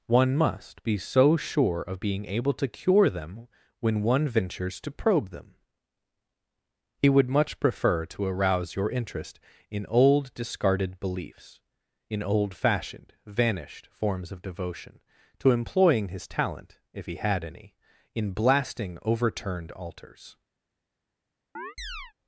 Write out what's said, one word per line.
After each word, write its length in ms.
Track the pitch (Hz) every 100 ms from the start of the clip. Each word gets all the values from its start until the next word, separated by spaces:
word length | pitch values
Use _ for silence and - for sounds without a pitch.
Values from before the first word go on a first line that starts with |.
One 300 | - 120 131
must 480 | 139 147 92 - -
be 140 | - 104
so 400 | - 131 139 160
sure 440 | - - 110 85
of 180 | - 92
being 260 | 101 98
able 280 | 90 104 131
to 140 | - 135
cure 420 | - - 196 170
them 380 | 90 76 107 120 _ _ _
when 240 | 113 107
one 240 | 104 131 151
ventures 540 | 113 92 - 92 -
to 100 | -
probe 380 | - 226 180 95
them! 260 | 87 - _ _ _ _ _ _ _ _ _ _ _ _ _ _ _
He 80 | 139
would 200 | 139 127
much 300 | 139 151 -
prefer 460 | 131 - 113 85 80
to 180 | -
arouse 500 | 95 92 95 92 87
your 160 | - 101
interest 480 | 127 117 - - - _ _ _
in 140 | 104 104
old 460 | 120 135 143 135
discarded 680 | - 117 - 101 95 95 92
beliefs, 600 | 95 92 65 - - - _ _ _ _ _
in 120 | 107
old 340 | 101 104 104
fashioned, 580 | 95 120 101 - - - _
vanished 600 | - 101 117 95 73 - _
forms 440 | _ 104 92 90
of 100 | 87
devotion, 600 | 95 87 90 87 - - _ _ _ _
to 120 | 135
employing 580 | 120 117 190 190 117 98
his 180 | 92 -
talent, 520 | - 120 76 - _ _
if 140 | 101 92
he 80 |
had 280 | 82 107 95
any, 320 | 82 - - _ _ _ _
in 200 | 117 107
blasting 680 | 92 113 139 139 - 95 85
overturned 680 | - 113 117 - 98 90 82
altars. 680 | - 85 - - - - _ _ _ _ _ _ _ _ _ _ _ _ - - - 1077 1077 988 831